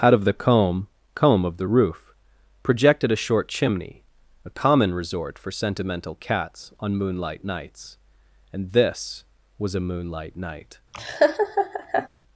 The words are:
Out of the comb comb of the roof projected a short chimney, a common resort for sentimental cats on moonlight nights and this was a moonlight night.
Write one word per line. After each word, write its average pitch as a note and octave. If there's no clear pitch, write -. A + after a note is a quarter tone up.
Out B2
of G2+
the G2
comb G2+
comb A2
of F2
the F2+
roof G#2
projected C3
a A2
short G#2+
chimney, -
a -
common B2+
resort F2
for F#2+
sentimental F#2
cats -
on G2+
moonlight F2+
nights E2+
and F#2+
this -
was G2
a F#2+
moonlight F2
night. D#2+